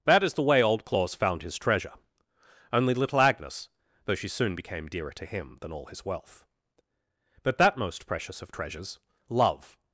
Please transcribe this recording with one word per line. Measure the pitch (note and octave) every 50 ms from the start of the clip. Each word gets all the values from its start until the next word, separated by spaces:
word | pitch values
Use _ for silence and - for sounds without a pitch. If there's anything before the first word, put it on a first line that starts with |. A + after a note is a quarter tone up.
| _
That | - E3+ G3+ G3
is | E3 -
the | - C#3+
way | C#3 C#3+ C3 A#2
Old | G#2+ A2 - -
Claus | - - F#2+ F2+ F2+ -
found | - A2 F#2+ F2+ D#2+ D#2
his | E2+ -
treasure; | - - A#2+ G#2+ F#2+ - - - - _ _ _ _ _ _ _ _ _ _ _ _ _ _ -
only | A#2+ B2+ B2+ B2+
little | B2 C#3 C3 - C3+
Agnes, | C3 C3+ B2+ - D2+ C2+ - - - _ _ _ _ _ _ _ _
though | - G2
she | - -
soon | F#2 - - B2+ G#2 F2
became | - - - F#2 E2 D#2+
dearer | D#2 - E2+ D#2 C#2+
to | - - -
him | - - G2 D#2 C2 B1+ -
than | - D#2+
all | D#2+ D2 C2+
his | - - - -
wealth, | F#2+ F#2 - _ - - - _ _ _ _ _ _ _ _ _ _ _ _ _ _ _ _ _ _ _ _ _
but | C3 B2+
that | - F3 G3 -
most | C3 G#2+ F2 - - -
precious | - G2 E2 - - - -
of | - -
treasures, | - - E2 D2 - - F#2+ - - _ _ _ _ _ _ _
Love. | A#2+ A#2+ A#2+ G2 D2+ D2 - - - _ _ _